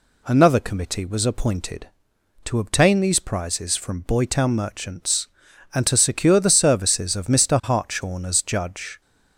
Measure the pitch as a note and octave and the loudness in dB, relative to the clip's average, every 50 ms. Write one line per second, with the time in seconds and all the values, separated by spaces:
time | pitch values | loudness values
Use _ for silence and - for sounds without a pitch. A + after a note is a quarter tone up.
0 | _ _ _ _ _ - B2 C3 D#3+ E3+ C3+ A2 - - G#2 F#2 F2+ - - G#2 | _ _ _ _ _ 2 6 6 6 8 6 2 0 -2 -6 -6 -6 -6 -6 -6
1 | F#2 F2 G#2 G#2+ G#2 B2 A2 - - A#2+ G2 F2+ - - - - - - _ _ | -6 -6 -4 -2 -2 -2 -2 0 0 0 0 -2 -6 -10 -12 -14 -16 -20 _ _
2 | _ _ _ _ _ _ _ - - - A#2+ A#2 G#2 - - - D3+ F#3+ G3+ G3 | _ _ _ _ _ _ _ -16 -10 -4 -4 -4 -2 -2 2 4 6 6 6 4
3 | F#3+ F#3+ F#2 - _ - A2 F#2 E2+ E2+ - - - F2+ - - - - F2+ F2 | 2 0 0 -2 _ -4 -6 -6 -4 -6 -6 -6 -4 -4 -4 -4 -4 -6 -8 -8
4 | F2 - A#2 A#2+ B2+ - - C#3+ C3 B2+ A#2+ A2 G#2 G#2 - - - G2+ F#2 F2+ | -4 -2 0 0 0 0 0 0 0 0 0 -2 -2 -6 -8 -10 -12 -10 -12 -8
5 | _ - - - - _ _ _ _ - - - - - - C3 A#2+ - B2+ A#2 | _ -2 -2 -2 -4 _ _ _ _ -20 -20 -20 -20 -6 -4 -2 0 0 2 2
6 | - - A#2 - - D#3 F#3 G3+ F#3+ G3 - - - D3+ B2+ G2 F#2 - - - | 2 0 0 0 4 4 4 4 4 4 2 4 4 4 2 2 2 -2 -2 -2
7 | - - - G#2 F2+ G#2 C3 B2+ - - D3 C3 - - B2+ G#2+ - - - - | -2 -4 -4 -4 -2 0 2 2 2 2 0 -2 0 0 -2 -2 -2 -4 -8 -8
8 | - F#2 F#2 F2+ F2+ F2+ F2 - - - - G2+ F2 F2 F#2 - - - - _ | -6 -6 -8 -8 -6 -2 -4 -4 -2 -2 -4 -4 -4 -6 -10 -12 -14 -14 -16 _
9 | _ _ _ _ _ _ _ | _ _ _ _ _ _ _